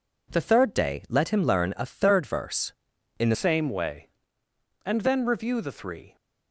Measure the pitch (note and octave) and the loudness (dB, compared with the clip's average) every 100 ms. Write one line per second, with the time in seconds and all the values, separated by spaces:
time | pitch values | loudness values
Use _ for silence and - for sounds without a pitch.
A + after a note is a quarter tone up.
0 | _ _ _ E3+ - A3+ B3+ - D2+ C#2+ | _ _ _ -4 4 4 4 0 -2 -4
1 | - A#2+ D#3+ G#3 D3 F#2+ F2 - B2+ - | -2 0 2 0 2 2 0 -2 -8 0
2 | G3 G3 C3+ D2 - - - _ _ _ | 2 2 0 -6 -4 -8 -8 _ _ _
3 | _ _ A#2 A2 F#3 D#3+ D3+ F#2+ E2 D2 | _ _ 0 2 2 0 -2 -2 -4 -6
4 | - _ _ _ _ _ _ _ - A3+ | -18 _ _ _ _ _ _ _ -4 -2
5 | G3+ C4+ A#3+ A#3 A3+ B3 D3+ - F#2+ E2 | 0 0 -2 -2 -2 -4 -6 -8 -10 -10
6 | - _ _ _ _ | -14 _ _ _ _